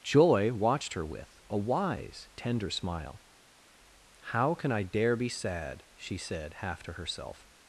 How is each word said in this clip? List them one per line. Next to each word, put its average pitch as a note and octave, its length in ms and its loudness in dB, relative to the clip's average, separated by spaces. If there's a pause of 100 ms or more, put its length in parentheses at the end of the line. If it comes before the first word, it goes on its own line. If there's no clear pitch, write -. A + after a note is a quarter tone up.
Joy C3 500 8
watched A#2 420 0
her E2+ 120 -4
with C#2 420 -12
,a G#2+ 100 -2
wise, B2 760 -2
tender A#2+ 360 -2
smile. E2+ 500 -6 (1000)
"How C3+ 340 0
can D3 160 -2
I G#2+ 100 2
dare A2 340 2
be A#2+ 140 -2
sad?" E2 540 -6 (120)
she - 220 -8
said D#2+ 380 -8
half F2+ 280 -8
to E2 100 -10
herself. - 560 -10 (180)